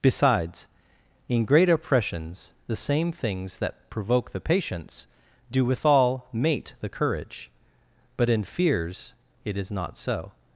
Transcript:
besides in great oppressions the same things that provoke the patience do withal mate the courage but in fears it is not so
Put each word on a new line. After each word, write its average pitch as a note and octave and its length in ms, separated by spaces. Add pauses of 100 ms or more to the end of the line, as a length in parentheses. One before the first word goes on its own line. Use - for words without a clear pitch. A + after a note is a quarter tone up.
besides A2+ 640 (600)
in A#2 160
great D#3 240
oppressions F#2 840 (140)
the A#2 80
same D#3+ 360
things F#2+ 460
that - 320
provoke A2+ 420
the - 80
patience - 680 (440)
do C3 120
withal B2+ 720
mate C3 480
the G#2 80
courage - 640 (680)
but A#2+ 120
in A2 140
fears G2 720 (320)
it G2 120
is G2 140
not G2 240
so G2 360 (240)